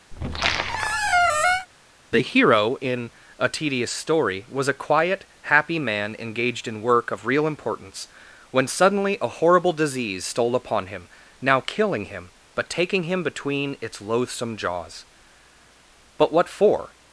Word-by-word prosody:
The - - +5
hero 230 - +4
in 125 -3 -4 0.3
A - - +1
Tedious 130 -7 -2
Story 100 -12 -1
was 135 +2 -3
a 140 - +3
quiet, 160 +7 +1 0.2
happy 150 +3 +4
man 105 -6 -2
engaged 120 +2 -3
in 110 -3 -8
work 120 +1 +2
of 110 0 -7
real 145 +5 +3
importance, 110 -10 -6 0.4
when 130 0 +2
suddenly 200 +7 +3
a - - 0
horrible 180 +2 +4
disease 130 - -3
stole 120 0 0
upon 125 - -2
him, - - -13 0.3
now 135 0 +4
killing 195 - -2
him, 90 -2 -14 0.2
but - - -3
taking 180 +2 0
him 180 +2 -2
between 140 -2 -4
its 115 - -10
loathsome 115 +1 -3
jaws. 85 -4 -7 1.1
But - - +3
what - - +3
for - - +2
130 Hz, 135 wpm, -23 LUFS, 115-155 Hz, 1.1 s, The